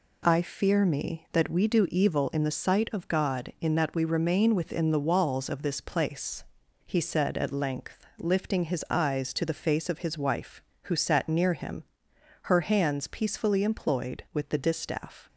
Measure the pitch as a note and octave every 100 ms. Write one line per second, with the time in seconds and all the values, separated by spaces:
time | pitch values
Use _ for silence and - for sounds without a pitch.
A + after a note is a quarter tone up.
0 | _ _ F3 E3 F3 - G3 G3+ G3 C#3+
1 | - D#3+ _ E3 D#3+ D#3+ G#3+ A3+ G3 F3+
2 | G3 D3+ C#3 D#3 D3+ - - G3 A3 G3
3 | - D#3+ D3 C3 B2+ - D#3+ D#3 D#3+ E3+
4 | D#3+ E3 E3 F#3 A3+ G#3 E3 - D#3+ D#3
5 | D3 F3+ D#3+ C3 C3+ C#3 D3 - - F3
6 | D3+ C#3+ - - - - _ _ - F3
7 | - D#3+ C#3 C#3 C#3 C#3 C#3 C3 - -
8 | - - E3+ F#3 - F#3 D#3+ E3+ - D#3+
9 | D3+ C3+ C3 - D#3 D3+ D#3 D3+ - D#3
10 | E3 D#3 C#3 G#2 - - _ _ - E3
11 | - D3+ - D#3+ F3+ E3+ - - - _
12 | _ _ _ - - F#3+ B3+ G#3 D#3+ C#3+
13 | - - G#3+ - G#3+ G3 G#3 A3 - C3
14 | B2+ - - D3 D3 C#3+ D3 E3 - -
15 | - - -